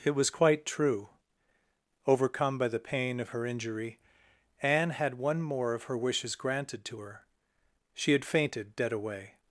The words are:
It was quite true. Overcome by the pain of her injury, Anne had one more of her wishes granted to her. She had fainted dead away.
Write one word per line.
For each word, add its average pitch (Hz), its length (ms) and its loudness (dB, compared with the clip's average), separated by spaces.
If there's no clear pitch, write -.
It 147 120 2
was 139 160 4
quite 156 360 4
true. 117 440 0
Overcome 135 500 4
by 127 120 2
the 113 100 -2
pain 127 400 -2
of 117 120 -6
her 120 140 -4
injury, 113 540 -6
Anne 156 280 2
had 131 280 -2
one 151 240 -2
more 127 320 -2
of 117 100 -8
her 131 120 -4
wishes 120 400 -2
granted 131 480 -4
to 110 160 -10
her. 104 240 -14
She - 180 2
had 135 120 4
fainted 123 520 -2
dead 120 160 0
away. 104 440 -6